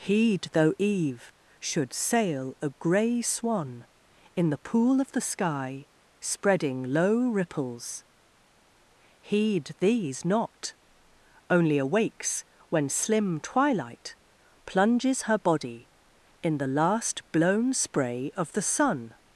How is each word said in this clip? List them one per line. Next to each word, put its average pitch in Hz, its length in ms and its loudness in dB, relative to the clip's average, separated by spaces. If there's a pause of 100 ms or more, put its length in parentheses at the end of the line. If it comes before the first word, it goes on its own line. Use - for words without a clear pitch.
Heed 214 500 2
though 160 260 4
eve 180 520 -2 (280)
Should - 340 -4
sail, 151 640 -2
a 147 120 -4
grey 220 500 0
swan, 156 640 -4 (500)
in 175 140 2
the 143 80 0
pool 247 420 2
of 269 120 -2
the 254 100 -2
sky, 135 640 -4 (340)
Spreading 160 600 0
low 185 480 2
ripples. 147 720 -6 (1160)
Heed 208 600 -2
these 185 460 0
not! 202 480 -2 (760)
Only 165 260 6
awakes 151 680 0 (260)
when 147 200 2
slim 208 520 0
twilight 214 760 -2 (500)
Plunges 233 580 2
her 220 140 2
body 131 540 -2 (500)
in 156 160 0
the 139 80 -2
last 160 560 0 (100)
blown 196 400 2
spray 131 640 -2
of 170 180 -6
the 196 100 -2
sun! 143 500 -2 (220)